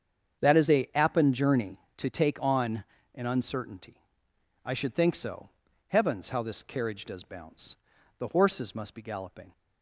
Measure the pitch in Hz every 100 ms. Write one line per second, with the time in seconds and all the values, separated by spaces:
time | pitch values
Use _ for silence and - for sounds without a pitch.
0 | _ _ _ _ 143 160 151 143 127 143
1 | 156 170 147 123 139 135 98 - _ -
2 | 131 - 151 - 135 131 120 110 - _
3 | _ - 120 127 - 131 - 95 - _
4 | _ _ _ _ _ _ 117 131 135 139
5 | 170 - 113 90 - _ _ _ _ 196
6 | 202 104 - 127 113 104 - 139 113 101
7 | - 95 - 92 80 - - - _ _
8 | _ _ 123 170 190 - 113 113 104 -
9 | 110 101 95 - 95 _ _ _